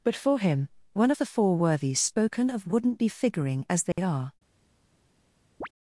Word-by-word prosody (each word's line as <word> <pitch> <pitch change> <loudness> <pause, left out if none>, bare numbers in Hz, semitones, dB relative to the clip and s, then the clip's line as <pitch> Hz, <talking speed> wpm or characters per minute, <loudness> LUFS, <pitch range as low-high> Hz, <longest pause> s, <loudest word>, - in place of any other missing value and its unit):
But 235 -2 +1
for 275 0 +1
him, 145 - 0 0.3
one 225 +6 +4
of 290 - +1
the 290 - -1
four 195 -7 +2
worthies 150 -6 +1
spoken 230 +3 +1
of 225 -7 -6
wouldn't 235 +5 0
be 230 - +2
figuring 150 - -2
as 175 -1 +1
they 175 0 -3
are. 140 -7 -3
190 Hz, 165 wpm, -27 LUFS, 155-235 Hz, 0.3 s, one